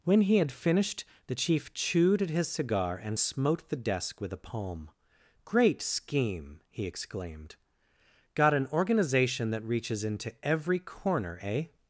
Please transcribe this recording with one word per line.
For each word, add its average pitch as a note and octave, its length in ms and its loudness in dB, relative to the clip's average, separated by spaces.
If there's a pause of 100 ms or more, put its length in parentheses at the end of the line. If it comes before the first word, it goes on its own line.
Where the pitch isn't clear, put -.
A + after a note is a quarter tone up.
When G3+ 180 6
he G#3 160 4
had D#3 140 2
finished - 540 0 (220)
the B2+ 80 -2
chief - 380 0
chewed F#3 480 2
at F#3 80 0
his D#3 180 0
cigar G2 500 0
and G#2+ 220 -4
smote C#3+ 520 -2
the D#3 60 -2
desk G#2+ 460 -4
with F#2+ 120 -4
a F#2 60 -8
palm. F2+ 520 -8 (540)
"Great A3 380 2
scheme!" F2+ 800 -4 (100)
he G#2+ 160 -6
exclaimed. D#2+ 720 -10 (760)
"Got D3+ 200 6
an C3+ 140 2
organization C#3+ 840 2
that A2 140 -2
reaches A2+ 400 -2
into G#2+ 300 -4 (100)
every D#3+ 340 0
corner, A2+ 640 -4
eh? A2 260 -2 (240)